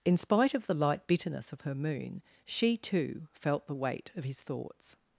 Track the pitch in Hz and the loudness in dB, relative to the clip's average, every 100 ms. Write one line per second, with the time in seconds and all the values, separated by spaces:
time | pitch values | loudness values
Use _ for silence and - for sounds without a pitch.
0 | - 180 - 214 269 262 - 151 147 151 | 6 4 4 4 4 2 -2 0 2 0
1 | - 175 175 143 - - 147 135 156 139 | 2 0 2 -6 -8 -8 -6 -2 -2 -2
2 | 127 190 _ _ - - 233 233 - 185 | -6 -10 _ _ -8 2 2 2 0 0
3 | 131 127 156 - 151 147 - 139 131 - | 0 -6 -14 -4 0 0 -2 -4 -2 -4
4 | - 196 131 131 - 127 - - - - | -8 -8 -8 -8 -8 -8 -8 -12 -16 -18
5 | _ | _